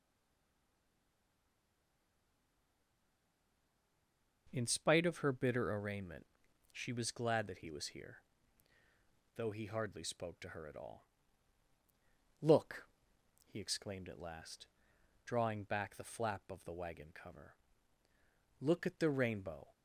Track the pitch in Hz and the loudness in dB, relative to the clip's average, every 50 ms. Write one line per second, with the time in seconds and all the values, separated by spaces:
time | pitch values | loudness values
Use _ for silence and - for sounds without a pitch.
0 | _ _ _ _ _ _ _ _ _ _ _ _ _ _ _ _ _ _ _ _ | _ _ _ _ _ _ _ _ _ _ _ _ _ _ _ _ _ _ _ _
1 | _ _ _ _ _ _ _ _ _ _ _ _ _ _ _ _ _ _ _ _ | _ _ _ _ _ _ _ _ _ _ _ _ _ _ _ _ _ _ _ _
2 | _ _ _ _ _ _ _ _ _ _ _ _ _ _ _ _ _ _ _ _ | _ _ _ _ _ _ _ _ _ _ _ _ _ _ _ _ _ _ _ _
3 | _ _ _ _ _ _ _ _ _ _ _ _ _ _ _ _ _ _ _ _ | _ _ _ _ _ _ _ _ _ _ _ _ _ _ _ _ _ _ _ _
4 | _ _ _ _ _ _ _ _ _ - - 143 120 - - - _ 170 151 165 | _ _ _ _ _ _ _ _ _ -4 -2 -2 0 0 0 2 _ 8 8 8
5 | 170 175 156 - - 143 135 - - 127 120 123 110 82 107 104 104 104 101 101 | 8 4 0 2 2 2 2 4 2 2 4 4 2 2 0 0 -2 -2 -2 -4
6 | 98 87 76 67 - _ _ _ _ _ _ _ _ _ - - - - 123 120 | -4 -6 -10 -12 -14 _ _ _ _ _ _ _ _ _ -12 -8 -6 -4 -2 -2
7 | 113 - - - 120 117 113 113 107 98 92 - - 82 76 71 - - - - | -2 -2 -2 0 2 2 4 2 2 -2 -6 -10 -8 -8 -8 -6 -8 -8 -8 -10
8 | - - - - _ _ _ _ _ _ _ - _ _ _ - _ _ _ _ | -12 -12 -16 -18 _ _ _ _ _ _ _ -20 _ _ _ -20 _ _ _ _
9 | _ _ _ _ _ _ _ - 117 110 104 110 110 95 107 110 110 101 85 82 | _ _ _ _ _ _ _ -2 -2 -2 -2 -2 -6 -2 -2 -2 -2 -2 -4 -6
10 | 80 - - - 92 87 80 _ - 90 - 90 78 76 - - - 57 53 - | -8 -8 -6 -6 -8 -8 -8 _ -12 -12 -10 -10 -10 -10 -10 -10 -10 -10 -12 -16
11 | - _ _ _ _ _ _ _ _ _ _ _ _ _ _ _ _ _ _ _ | -20 _ _ _ _ _ _ _ _ _ _ _ _ _ _ _ _ _ _ _
12 | _ _ _ _ _ _ _ _ 147 151 156 117 - - - - - - _ _ | _ _ _ _ _ _ _ _ 8 8 8 8 8 0 -12 -14 -14 -16 _ _
13 | _ _ _ _ _ _ _ _ - - - 113 92 - - - - 107 98 95 | _ _ _ _ _ _ _ _ -20 -8 -8 -6 -4 -2 -4 -4 -4 -6 -6 -6
14 | 90 87 65 62 85 85 80 80 - - - - - _ _ _ _ _ _ _ | -8 -10 -10 -8 -8 -8 -8 -10 -10 -14 -14 -16 -16 _ _ _ _ _ _ _
15 | _ _ _ _ _ - 120 120 117 110 107 104 101 - 107 104 101 - - - | _ _ _ _ _ 0 2 2 2 2 0 -2 -4 -2 -2 -2 -2 -4 -6 -12
16 | 98 - - - 117 110 101 95 _ - 95 87 - - 85 87 87 85 82 - | -12 -12 -4 0 0 0 0 -2 _ -10 -10 -10 -8 -8 -6 -4 -6 -6 -6 -8
17 | 82 80 - - - 92 82 73 - - - _ _ _ _ _ _ _ _ _ | -14 -16 -16 -16 -16 -16 -16 -16 -18 -20 -20 _ _ _ _ _ _ _ _ _
18 | _ _ _ _ _ _ _ _ _ _ _ _ 131 143 170 170 - 180 - _ | _ _ _ _ _ _ _ _ _ _ _ _ 4 4 4 4 2 -4 0 _
19 | 165 156 139 131 127 117 110 101 95 92 78 69 - - - _ | 4 4 6 6 4 4 2 -2 -4 -6 -8 -8 -14 -18 -20 _